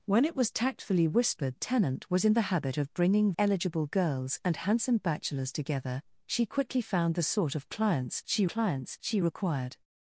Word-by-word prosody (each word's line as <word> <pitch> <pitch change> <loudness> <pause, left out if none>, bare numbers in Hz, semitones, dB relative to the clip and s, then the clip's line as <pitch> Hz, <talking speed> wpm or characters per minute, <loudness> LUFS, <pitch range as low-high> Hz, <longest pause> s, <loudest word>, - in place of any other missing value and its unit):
When 215 +6 +4
it 330 - -3
was 255 -5 +2
tactfully 210 -8 +1
whispered 155 - +1
tenant 190 - -1
was 180 +4 +2
in 215 - +6
the 225 -3 +1
habit 150 -6 -1
of 145 -1 -3
bringing 200 +3 +4
eligible 185 -6 +1
girls 140 -7 -1
and 175 -3 +1
handsome 230 - +2
bachelors 145 -7 -3
together, 135 -2 -4 0.2
she 235 - +1
quickly 260 +1 -1
found 170 -6 0
the 170 - +1
sort 160 -4 +1
of 140 -2 -7
clients 170 - -1
she 205 - +2
clients 175 - -2
she 215 -2 0
required. 160 -7 -2
180 Hz, 175 wpm, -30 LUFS, 145-215 Hz, 0.2 s, in